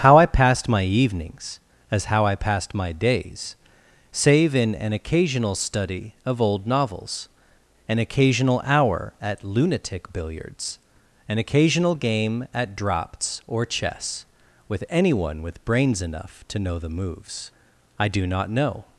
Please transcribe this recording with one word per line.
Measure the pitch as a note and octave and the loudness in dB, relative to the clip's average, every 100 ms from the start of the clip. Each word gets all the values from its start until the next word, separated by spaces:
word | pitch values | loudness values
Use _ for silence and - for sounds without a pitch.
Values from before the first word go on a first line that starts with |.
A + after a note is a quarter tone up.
How | C3+ D3+ | 10 8
I | |
passed | E3+ - B2+ B2+ - | 8 6 4 4 2
my | G#2+ | 2
evenings, | F#2+ G#2 B2+ F#2+ D#2+ - - - _ _ _ | 4 2 2 0 -8 -12 -16 -16 _ _ _
as | G#2+ | -4
how | - G#2+ | 0 2
I | G#2 | 2
passed | G2 A2 G2+ - | 0 -2 -2 -4
my | G#2 F2+ | -6 -4
days, | D#2+ A2+ A#2 - - - - _ _ _ _ _ | -2 0 0 -4 -12 -14 -16 _ _ _ _ _
save | - D3 D3 E3 | 2 6 6 4
in | C3 A2+ | 2 0
an | G#2 A2 | 0 -4
occasional | G#2+ - E3 F3 C3 A2 | -4 0 0 2 0 -2
study | F#2+ - G#2+ F#2+ F#2 G#2+ _ | -2 -4 -4 -4 -6 -10 _
of | B2+ A#2+ | -6 0
old | G#2+ G2+ | 0 0
novels, | G2+ C3+ C3+ F2 - - - _ _ _ _ _ - | -2 -2 -2 -6 -10 -12 -12 _ _ _ _ _ -4
an | A2+ | -2
occasional | A2+ - C3+ A#2+ C3 B2 | 0 2 4 4 2 0
hour | B2+ D3 B2+ F2 G2+ _ | 2 2 2 0 -6 _
at | G#2 G2+ | -8 -8
lunatic | G2 G#2 E3+ B2+ - F#2 - | -2 0 0 -2 -6 -10 -8
billiards, | G2 D#2+ D#2+ - - - - _ _ _ _ - | -8 -8 -8 -12 -12 -12 -12 _ _ _ _ -6
an | G#2+ | -4
occasional | A2 C#3+ D#3+ D3 F3 | 0 4 4 4 0
game | D#3+ A#2+ A2 A2 A#2 B2+ | 0 0 0 0 -4 -6
at | A#2+ A#2 G2 | -6 -6 -4
draughts | G2+ E2+ - - - - - | -2 -2 -4 -8 -8 -8 -6
or | A2+ A#2+ | -4 -4
chess | - F#2+ - - - - _ _ _ _ | -4 -4 -6 -10 -12 -16 _ _ _ _
with | G2+ - | -6 -2
anyone | E3+ F#3+ A#2 D#2+ D#2 | 0 2 2 -2 -6
with | E2 - - | -10 -10 -2
brains | A#2 C#3 F#2+ | 2 2 0
enough | F2 D#2+ F2+ - - | -4 -8 -12 -18 -8
to | G#2 | -4
know | F#2 E2+ | -4 -4
the | E2 | -6
moves, | E2 F#2+ D#2 - - - _ _ _ _ - | -4 -6 -8 -14 -14 -16 _ _ _ _ -2
I | G#2 | 0
do | G2 F#2 | 0 0
not | F#2 G2 | -2 -2
know. | A2+ C#3+ G#2 - | 0 -2 -4 -14